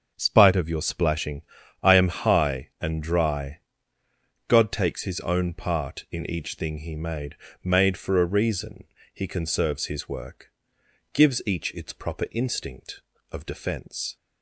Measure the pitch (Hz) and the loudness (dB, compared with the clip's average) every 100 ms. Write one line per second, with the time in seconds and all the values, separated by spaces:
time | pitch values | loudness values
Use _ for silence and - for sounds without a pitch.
0 | _ - - - 101 92 80 80 - - | _ -8 2 6 8 6 0 -4 -4 0
1 | 82 76 78 71 _ - - _ 95 95 | 0 0 -4 -8 _ -20 -20 _ 4 6
2 | 90 - 110 92 73 67 65 _ 80 80 | 6 2 2 4 2 -2 -10 _ -2 -2
3 | 78 85 78 73 69 - _ _ _ _ | 0 2 2 0 -6 -12 _ _ _ _
4 | _ _ _ _ - 117 110 - 92 - | _ _ _ _ 4 4 4 0 -2 0
5 | 98 87 - 90 90 85 92 82 69 - | -6 -6 0 0 0 -4 -2 -2 -2 -10
6 | - 85 - 85 76 - 80 76 82 78 | -10 -8 -4 -6 -6 -6 -6 -4 -6 -6
7 | 82 78 71 - - - 90 92 98 92 | -4 -6 -8 -12 -20 -8 0 4 4 0
8 | - 92 87 101 113 101 95 - - _ | 0 2 4 2 2 -2 -8 -14 -20 _
9 | _ - 95 92 82 - 80 71 - 73 | _ -8 -4 -4 -2 0 0 -2 -6 -6
10 | - 67 64 - - _ _ _ _ _ | -6 -8 -8 -16 -20 _ _ _ _ _
11 | _ - 147 127 - 87 - 76 78 - | _ 4 4 4 -4 -4 -4 -8 -12 -8
12 | - - - 113 127 - 69 65 - - | -8 -4 -4 -2 -4 -4 -8 -12 -16 -20
13 | _ _ _ 76 - 73 - 73 - - | _ _ _ -10 -8 -6 -4 -6 -8 -10
14 | - - _ _ | -10 -12 _ _